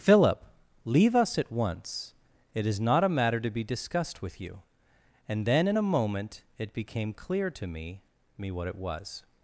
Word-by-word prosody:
"Philip, 200 -2 +7 0.4
leave 185 - +5
us 235 -6 +4
at 155 - -1
once. 115 -7 -4 0.4
It 110 -1 -1
is 110 -1 -1
not 115 +9 +5
a 195 - +5
matter 120 -8 +2
to 120 0 -3
be 115 +1 -3
discussed 145 +9 -4
with 95 0 -10
you." 90 +1 -12 0.7
And 105 -1 -2
then 150 +10 +5
in 205 +2 +3
a 210 -3 +2
moment 105 -7 -1 0.2
it 110 -1 -7
became 110 -1 -5
clear 185 - -3
to 105 - -9
me 85 +3 -10 0.4
me 100 -1 -7
what 90 -1 -5
it 90 - -6
was. 90 -4 -8
110 Hz, 185 wpm, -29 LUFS, 100-160 Hz, 0.7 s, Philip